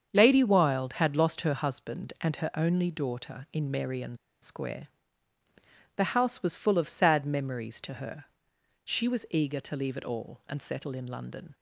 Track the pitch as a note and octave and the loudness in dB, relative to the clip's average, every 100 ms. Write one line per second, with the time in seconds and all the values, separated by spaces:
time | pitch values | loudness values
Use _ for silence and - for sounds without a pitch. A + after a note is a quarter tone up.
0 | _ G3 A#3 C4+ A#3 F#3+ D3+ C3 B2+ - | _ 6 8 8 6 6 6 2 -4 0
1 | D#3 D3 D#3+ - E3 C3+ C#3+ - - A#2+ | 2 4 2 2 -2 0 -2 -2 -8 -8
2 | - - E3 D3 D#3+ - E3 F3+ F3 D#3+ | -8 -4 -4 -2 -4 0 0 2 0 -2
3 | C3+ A#2+ - - - D#3 C#3+ C#3 C3+ B2+ | -4 -4 -8 -12 -8 -4 -2 -2 -4 -4
4 | B2 A#2+ _ _ - - B2+ - C#3+ _ | -6 -10 _ _ -14 -8 -8 -8 -12 _
5 | _ _ _ _ _ _ _ - _ - | _ _ _ _ _ _ _ -20 _ -2
6 | F#3+ A#3+ B3 - F3 - G#3+ F#3+ D3+ - | 0 2 0 0 -4 0 2 2 0 4
7 | F3 D3+ C#3+ D3 C3+ B2+ A2 - - B2+ | 6 6 2 -2 -2 -6 -6 -8 -10 -8
8 | C3 D3+ - _ _ _ _ _ - - | -8 -10 -16 _ _ _ _ _ -6 -2
9 | A#3+ A#3+ - D#3+ D3 C#3 - C#3 C3+ B2+ | 0 -2 -2 0 0 -2 -6 -4 -4 -4
10 | - A#2 G#2+ - - D3 - C3+ C#3+ C3 | -6 -6 -6 -14 -8 -8 -6 -6 -6 -8
11 | B2 B2 B2 A#2+ - - | -8 -8 -10 -12 -14 -20